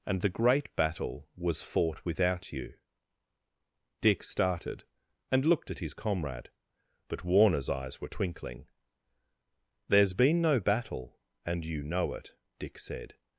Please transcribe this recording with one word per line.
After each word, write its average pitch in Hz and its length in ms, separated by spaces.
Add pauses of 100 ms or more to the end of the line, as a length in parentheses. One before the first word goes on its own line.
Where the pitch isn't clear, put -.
"And 95 160
the 101 80
great 120 460
battle 71 640
was 85 240
fought 82 440
without 87 460
you." 62 220 (1300)
Dick 104 220
started, 90 600 (460)
and 131 160
looked 160 240
at - 100
his 80 140
comrade, 76 560 (580)
but - 160
Warner's 90 460
eyes 67 320
were 73 80
twinkling. 71 640 (1160)
"There's 101 260
been 147 280
no 151 180
battle, 95 600 (260)
and 85 200
you 78 180
know 80 300
it," - 220 (240)
Dick - 180
said. 62 380 (220)